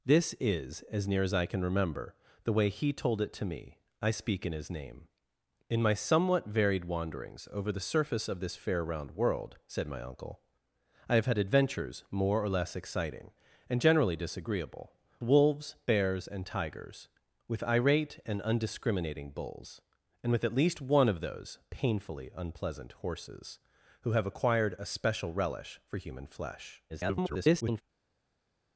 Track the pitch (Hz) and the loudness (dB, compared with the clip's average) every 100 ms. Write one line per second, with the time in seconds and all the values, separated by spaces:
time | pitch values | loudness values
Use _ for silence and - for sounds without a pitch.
0 | 123 151 - - 120 85 67 76 - 107 | 6 6 4 0 0 0 -2 -12 -4 -2
1 | 98 98 95 92 87 98 90 95 92 71 | 2 2 4 2 0 0 0 2 0 -2
2 | 60 _ _ _ - 107 104 - 147 139 | -8 _ _ _ 0 4 2 2 -2 0
3 | 131 107 104 - 101 69 50 - _ _ | 0 2 -2 -2 -4 -4 -10 -20 _ _
4 | 107 110 - 95 90 78 73 82 67 58 | -2 0 -2 0 -2 -4 -4 -8 -8 -14
5 | - _ _ _ _ _ _ 117 113 107 | -20 _ _ _ _ _ _ 2 4 2
6 | - 165 185 180 - 107 101 95 87 85 | 4 4 6 2 2 2 4 2 0 -2
7 | 82 71 50 52 - 101 101 92 - 160 | -2 -6 -10 -12 -8 -4 -4 -4 0 0
8 | 147 113 - 92 90 - - 90 82 80 | 0 -2 -4 -4 -4 -4 -2 -2 -2 -4
9 | 71 82 117 71 53 - _ - 76 65 | -6 -2 0 0 -6 -14 _ -6 -6 -6
10 | 62 65 - - _ _ _ _ _ _ | -8 -10 -12 -12 _ _ _ _ _ _
11 | - 117 120 107 95 139 135 - 67 - | 2 2 4 0 4 4 2 -2 -6 -8
12 | _ 98 98 107 104 92 85 92 - - | _ 0 2 2 2 0 -2 -6 -6 -4
13 | 80 64 90 _ _ _ _ 123 156 165 | -4 -6 -16 _ _ _ _ 2 4 4
14 | 107 82 85 - 82 101 71 - - _ | 2 0 -4 -6 -4 -2 -4 -10 -16 _
15 | _ _ 117 143 147 147 151 - - 107 | _ _ 4 6 6 2 -10 -8 0 2
16 | 95 95 - 98 92 101 80 - 62 - | 2 -2 -6 -8 -4 -4 -4 -6 -14 -16
17 | - _ _ _ - 113 - 120 131 147 | -20 _ _ _ -6 -4 2 4 4 2
18 | 151 - - 101 110 113 110 - 123 98 | 0 -8 -6 -4 0 0 0 -2 -2 0
19 | 80 73 71 73 67 50 - - _ _ | -2 -6 -8 -8 -8 -10 -16 -20 _ _
20 | _ _ 120 117 117 123 170 - 131 143 | _ _ 0 2 2 2 2 0 2 4
21 | 123 85 78 50 50 - _ - 127 107 | 6 2 -4 -8 -12 -16 _ -2 0 0
22 | - 73 65 - 87 - 87 71 62 - | -4 -10 -8 -8 -8 -4 -6 -6 -12 -8
23 | 90 82 - 50 - - _ _ _ _ | -6 -6 -8 -16 -16 -18 _ _ _ _
24 | 120 113 98 - 123 117 107 92 101 - | 0 2 0 0 2 4 2 -2 -10 -2
25 | 117 107 90 85 87 55 - - _ 101 | -2 0 -4 0 -2 -2 -10 -18 _ -8
26 | 85 65 71 - 78 - - - _ 80 | -6 -10 -12 -8 -8 -8 -16 -20 _ -6
27 | 92 101 185 92 151 170 110 113 _ _ | -2 0 -2 2 4 6 4 2 _ _
28 | _ _ _ _ _ _ _ | _ _ _ _ _ _ _